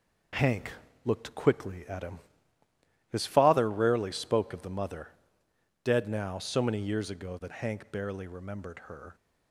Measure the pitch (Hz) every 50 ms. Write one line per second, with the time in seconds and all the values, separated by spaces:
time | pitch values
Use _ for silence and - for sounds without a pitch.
0 | _ _ _ _ _ _ - - 139 131 117 95 - - - - - _ _ _
1 | _ 123 110 - - - - - - 180 180 - - 98 92 90 85 - 98 92
2 | 90 87 87 82 - _ _ _ _ _ _ _ _ _ _ _ _ _ _ _
3 | _ _ - 110 - - - 143 135 151 156 131 117 110 101 101 113 117 120 117
4 | 104 95 90 - - - 120 113 98 - - 87 - 92 92 98 98 92 92 80
5 | 78 - _ _ _ _ _ _ _ _ _ _ _ _ _ _ _ 123 120 120
6 | 101 104 107 107 101 95 92 98 - - - 131 123 120 110 104 101 101 104 107
7 | 101 90 98 87 95 92 90 90 - 85 - - - 113 107 98 - _ - 101
8 | 101 101 98 95 92 87 90 90 92 98 101 104 90 90 82 - - - 85 76
9 | - 87 - _ _ _ _ _ _ _